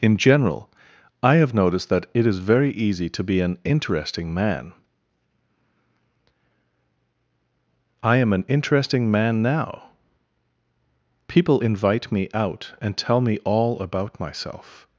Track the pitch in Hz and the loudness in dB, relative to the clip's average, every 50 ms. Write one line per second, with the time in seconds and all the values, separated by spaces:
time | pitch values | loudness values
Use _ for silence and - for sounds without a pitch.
0 | - 110 107 95 - 131 139 147 131 95 69 53 - _ _ _ - - _ _ | 4 4 2 4 6 4 4 6 2 0 -2 -4 -10 _ _ _ -20 -20 _ _
1 | _ _ _ _ - 123 147 165 156 131 113 104 95 90 87 92 - - 95 90 | _ _ _ _ 2 4 4 4 2 2 2 2 2 2 2 -2 -2 -2 -2 -2
2 | 87 _ _ 120 117 117 98 92 92 101 113 127 143 139 - 104 113 104 98 87 | -2 _ _ 2 2 2 0 0 2 2 2 2 2 0 -2 -2 -2 -2 -2 -2
3 | 87 82 - - 95 95 95 92 90 87 90 - _ 123 143 156 - - 95 76 | -4 -6 -4 -6 -4 0 0 0 0 0 -2 -4 _ -2 -2 0 0 -2 -4 -4
4 | 76 - - - 85 82 82 90 104 110 87 65 64 85 - _ _ _ _ _ | -4 -6 -8 -8 -8 -6 -4 -2 -2 -2 -4 -6 -10 -16 -20 _ _ _ _ _
5 | _ _ _ _ _ _ _ _ _ _ _ _ _ _ _ _ _ _ _ _ | _ _ _ _ _ _ _ _ _ _ _ _ _ _ _ _ _ _ _ _
6 | _ _ _ _ _ _ _ _ _ _ _ _ _ _ _ _ _ _ _ _ | _ _ _ _ _ _ _ _ _ _ _ _ _ _ _ _ _ _ _ _
7 | _ _ _ _ _ _ _ _ _ _ _ _ _ _ _ _ _ _ _ _ | _ _ _ _ _ _ _ _ _ _ _ _ _ _ _ _ _ _ _ _
8 | - 113 120 131 127 110 101 92 92 - 135 147 143 - 147 139 135 - 143 127 | 0 2 2 2 4 2 2 0 0 -2 -2 -2 0 0 0 0 0 0 -2 -2
9 | 120 110 104 104 110 117 113 110 110 123 147 160 131 - - - - - _ _ | 0 2 2 2 0 0 0 0 0 0 -2 -2 -4 -8 -10 -16 -18 -20 _ _
10 | _ _ _ _ _ _ _ _ _ _ _ _ _ _ _ _ _ _ _ _ | _ _ _ _ _ _ _ _ _ _ _ _ _ _ _ _ _ _ _ _
11 | _ _ _ _ _ - - 175 180 - 143 113 113 110 107 98 104 98 104 117 | _ _ _ _ _ 2 2 2 4 4 2 2 2 0 0 0 2 0 0 0
12 | - - 113 98 95 - - 110 110 92 78 - - - - _ - 104 98 - | -2 -4 -4 -4 -4 -2 -2 -2 -2 -2 -4 -8 -14 -20 -14 _ -8 -6 -6 -6
13 | - - 120 123 127 117 107 - _ 98 104 110 117 117 120 - 98 87 - 92 | -2 0 0 2 2 0 -2 -2 _ -2 0 0 0 -2 -2 -6 -8 -6 -4 -6
14 | 98 104 - - 90 73 64 - - - - - - - - - _ _ _ | -6 -6 -8 -10 -12 -10 -10 -12 -14 -14 -14 -16 -20 -20 -20 -20 _ _ _